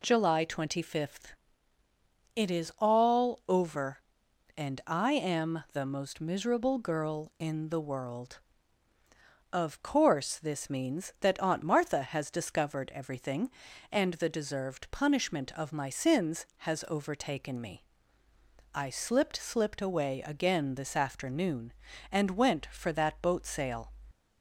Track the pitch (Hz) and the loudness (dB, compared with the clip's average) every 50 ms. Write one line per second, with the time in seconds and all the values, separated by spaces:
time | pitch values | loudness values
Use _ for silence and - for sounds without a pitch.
0 | - - 240 226 208 170 160 160 165 160 - - 160 147 - 175 160 - - 156 | 4 4 4 6 6 6 4 4 2 0 -2 -4 -4 -2 -2 -4 -4 -2 -2 -2
1 | 147 - - - - - - _ _ _ _ _ _ _ _ _ _ _ _ _ | -2 -2 -6 -18 -20 -20 -20 _ _ _ _ _ _ _ _ _ _ _ _ _
2 | _ _ _ _ _ _ _ 233 214 180 180 170 160 - - - 220 214 220 226 | _ _ _ _ _ _ _ -2 0 0 0 -2 -2 -4 -4 0 4 6 6 6
3 | 233 233 240 240 247 247 240 - _ - 185 185 175 160 147 147 139 135 139 - | 6 6 6 4 2 0 -2 -4 _ 2 2 2 2 2 -2 -2 -2 -2 -6 -10
4 | _ _ _ _ _ _ _ _ _ _ _ - 147 139 135 - - - 160 170 | _ _ _ _ _ _ _ _ _ _ _ -6 -4 -4 -4 -6 -4 -2 0 2
5 | 208 262 302 269 - 185 175 160 160 165 165 160 139 _ - 143 135 135 139 139 | 2 2 2 2 2 0 0 0 0 0 -2 -4 -6 _ -6 -4 -4 -2 -4 -4
6 | 139 131 - - 156 160 180 196 190 240 240 240 220 262 269 254 220 - 160 160 | -6 -8 -8 -8 -4 -4 -4 -2 0 0 0 2 2 0 0 0 -2 -2 0 0
7 | 156 156 156 151 156 156 _ _ 160 160 156 156 156 156 165 160 151 147 139 131 | 0 -2 -2 -4 -8 -10 _ _ -4 -4 -2 -2 -2 -2 -2 -4 -2 -2 -4 -4
8 | 127 123 120 120 123 - - - _ _ _ _ _ _ _ _ _ _ _ _ | -4 -6 -8 -10 -10 -12 -16 -20 _ _ _ _ _ _ _ _ _ _ _ _
9 | _ _ - _ - - _ _ _ _ - 180 170 151 - - - - - 285 | _ _ -20 _ -20 -20 _ _ _ _ -2 -2 -2 -2 -4 -10 -14 0 4 6
10 | 311 285 175 143 - - - - - 151 147 - - - 139 131 131 127 135 170 | 8 8 6 4 2 -4 -8 -4 -4 -4 -4 -4 -6 -4 -4 -4 -2 -4 -4 -6
11 | - - - _ - 196 185 - - 190 170 - 147 160 220 320 359 - - 147 | -6 -10 -8 _ 2 2 2 4 2 2 2 0 2 4 4 4 4 4 0 0
12 | 131 - - 151 147 - - 175 156 - _ 170 147 139 - 139 131 - - 143 | 0 0 -2 -4 -4 -2 -4 -6 -6 -2 _ 0 0 0 -2 -6 -8 -6 -10 -12
13 | 135 - 131 127 - 147 135 151 233 262 _ - - - - - - - - 208 | -10 -10 -10 -8 -6 -4 -2 -2 -2 -4 _ -14 -20 -20 -20 -20 -14 -2 0 2
14 | 190 185 175 - 175 160 156 160 147 135 147 135 131 135 135 - - - - - | 2 2 0 0 -2 -2 -2 -4 -6 -4 -4 -4 -4 -4 -6 -10 -12 -12 -2 0
15 | 277 285 285 247 - - - 147 131 - - - 160 139 156 151 139 135 - - | 4 4 4 2 2 -2 -4 -4 -6 -6 -6 -6 -6 -4 -4 -6 -6 -4 -6 2
16 | - 330 330 247 180 156 165 - - _ _ _ - 170 160 156 - - 165 151 | 4 6 6 6 4 0 -2 -4 -10 _ _ _ -4 -4 -2 -2 -2 -4 -4 -4
17 | 143 - 147 - - - 143 139 - 147 127 120 117 101 87 - _ _ _ _ | -2 -4 -6 -6 -4 -6 -6 -6 -6 -8 -8 -8 -8 -10 -12 -16 _ _ _ _
18 | _ _ _ _ _ _ _ _ _ _ _ - _ _ - 147 143 135 - - | _ _ _ _ _ _ _ _ _ _ _ -20 _ _ -6 -6 -6 -4 -6 -8
19 | - - 233 262 302 - - - - - - 233 214 214 - - 208 190 180 160 | -4 2 4 4 4 2 -2 -12 -10 -4 0 2 0 0 0 -4 -4 0 0 0
20 | 143 139 135 135 - 151 151 143 175 180 190 170 143 135 131 135 135 - - 156 | 0 0 -2 -4 -6 -10 -4 0 2 2 4 2 2 0 -2 -4 -6 -4 0 0
21 | 139 131 - - - 131 131 156 190 185 147 120 113 117 - - - - - - | 0 0 -2 -8 -8 -6 -2 0 0 0 0 -2 -6 -10 -14 -18 -20 -20 -20 -18
22 | - - - 196 202 190 185 196 254 269 175 151 - - - - - 180 151 160 | -14 -2 2 2 2 2 4 4 4 4 4 2 -4 -10 -14 -4 -4 -2 0 2
23 | 156 156 - - - 175 180 170 - - - - 139 127 120 113 113 - - - | 0 0 0 0 0 2 2 2 -2 -6 -4 -2 -2 -2 -2 -6 -8 -10 -16 -18
24 | - - - _ _ _ _ _ | -20 -20 -20 _ _ _ _ _